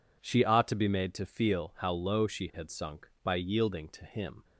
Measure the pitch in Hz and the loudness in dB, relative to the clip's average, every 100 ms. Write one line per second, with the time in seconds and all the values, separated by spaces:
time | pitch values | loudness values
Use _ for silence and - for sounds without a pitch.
0 | _ _ - 123 113 113 113 107 101 98 | _ _ 0 2 6 4 4 0 2 2
1 | 92 - 98 - 110 92 78 - 92 87 | -2 -4 -8 0 2 2 -2 -4 -2 -2
2 | 90 107 107 - 90 - 78 - 80 76 | 0 0 0 -2 -8 -8 -12 -8 -10 -10
3 | - _ 92 90 90 110 110 87 78 - | -20 _ -4 -2 0 0 0 -2 -10 -16
4 | 85 110 87 - _ | -12 -8 -8 -10 _